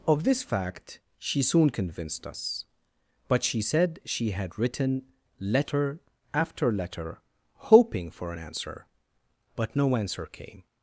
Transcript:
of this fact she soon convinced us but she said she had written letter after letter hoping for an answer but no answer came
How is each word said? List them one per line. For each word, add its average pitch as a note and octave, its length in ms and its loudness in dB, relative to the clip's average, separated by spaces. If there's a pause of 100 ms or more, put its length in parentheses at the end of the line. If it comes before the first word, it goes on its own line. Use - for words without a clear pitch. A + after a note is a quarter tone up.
of D3+ 160 2
this B3+ 200 2
fact - 560 -6 (200)
she - 220 -2
soon D#3 280 4
convinced E2+ 560 -4
us - 400 -8 (640)
but B2 160 2
she - 180 -2
said D#3+ 420 0
she - 280 -2
had F#2 260 -4
written C3 460 0 (360)
letter C#3 600 -2 (340)
after D3 380 0
letter F2 500 -4 (320)
hoping A3 560 6
for E2+ 240 -6
an E2+ 80 -6
answer D#2 480 -10 (680)
but A2+ 180 -2
no C3+ 220 4
answer F#2+ 280 -4
came - 380 -16 (200)